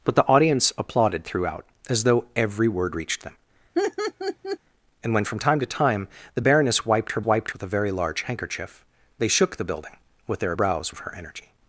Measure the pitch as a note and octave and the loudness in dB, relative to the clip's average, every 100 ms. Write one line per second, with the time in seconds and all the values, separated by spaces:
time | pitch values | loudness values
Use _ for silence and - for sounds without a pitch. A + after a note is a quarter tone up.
0 | - A#2+ - C3+ D#3+ C3+ - - - B2 | 2 2 6 6 6 4 0 -2 -2 2
1 | G#2+ E2+ - F#2 F2 D#2 - _ - A#2 | 2 0 -4 -4 -2 -6 -16 _ -4 0
2 | A#2+ A#2+ - - A2 G2+ A2+ F2+ F2+ D#2+ | 4 2 2 -2 -2 2 2 2 -2 -4
3 | D#2+ - - - _ _ _ E4+ G4+ - | -6 -8 -8 -18 _ _ _ -2 -2 -4
4 | G#4 - F#4+ - F#4+ G4 _ _ _ _ | -8 -6 -8 -8 -10 -10 _ _ _ _
5 | A#2 A2 G2+ G#2+ D3 D3+ B2+ - C#3+ G#2 | -2 0 -2 -2 0 0 -2 0 0 0
6 | G2 - - - B2 D3+ C3+ - A2+ A2 | -6 -14 -8 -2 2 4 4 0 2 0
7 | G#2+ - G#2+ A2 - - F#2+ G2+ G#2 F#2+ | 0 -4 0 0 0 -10 -4 -2 0 -2
8 | E2+ D#2 - A#2+ - - F2 - _ _ | -2 -4 -6 -8 -8 -8 -12 -14 _ _
9 | _ _ A2+ - F#3 - F2+ D#2 - - | _ _ 0 2 0 0 -6 -6 -8 -20
10 | _ _ - G2+ F#2 E2 G2 E2 - - | _ _ -8 -4 -2 0 0 0 -4 -12
11 | - - E2 - _ _ | -14 -14 -16 -18 _ _